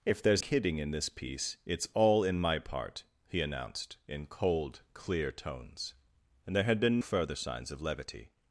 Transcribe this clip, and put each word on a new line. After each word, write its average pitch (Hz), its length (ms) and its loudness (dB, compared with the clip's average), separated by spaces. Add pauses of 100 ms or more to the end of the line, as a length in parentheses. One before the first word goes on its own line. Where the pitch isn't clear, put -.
"If - 200 2
there's 104 200 6
kidding 95 400 2
in 73 140 -2
this 76 180 -2
piece - 560 -8
it's - 300 -2
all 110 280 6
in 92 160 2
my 82 200 2
part," 64 460 -8 (220)
he 90 140 -2
announced 65 560 -6 (100)
in 73 200 -8
cold, 80 560 0 (100)
clear 80 380 -2
tones, - 640 -10 (500)
and 95 100 -4
there 101 140 2
had 110 100 2
been 120 200 4
further 82 360 0
signs 60 360 -8
of 71 100 -10
levity. 67 480 -6 (220)